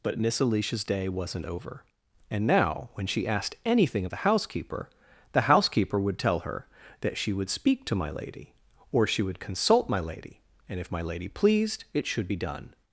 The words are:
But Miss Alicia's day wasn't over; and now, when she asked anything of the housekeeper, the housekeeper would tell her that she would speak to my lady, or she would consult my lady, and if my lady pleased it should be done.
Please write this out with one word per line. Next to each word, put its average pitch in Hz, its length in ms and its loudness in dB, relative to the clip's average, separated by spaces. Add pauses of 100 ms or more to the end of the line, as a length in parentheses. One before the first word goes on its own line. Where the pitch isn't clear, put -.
But 98 160 -2
Miss 113 200 0
Alicia's 110 440 2
day 95 260 -2
wasn't 90 360 -4
over; - 380 -8 (460)
and 107 180 0
now, 120 480 2
when 98 120 -4
she 104 200 -2
asked 104 280 -2 (100)
anything 202 400 2
of 90 80 -4
the - 60 -8
housekeeper, - 760 -2 (420)
the 127 100 4
housekeeper 113 580 4
would 98 180 0
tell 95 220 2
her - 260 -8 (340)
that - 180 -2
she - 140 -2
would 98 180 -2
speak - 360 2
to - 100 0
my 78 140 0
lady, - 440 -10 (380)
or 117 140 6
she - 160 0
would 95 180 -2
consult - 480 2
my 104 120 0
lady, - 400 -10 (280)
and 92 120 -6
if - 120 -6
my 85 120 -2
lady 85 260 -4
pleased 214 560 2 (100)
it 147 120 0
should 95 220 -2
be 98 100 -2
done. 85 380 -8 (200)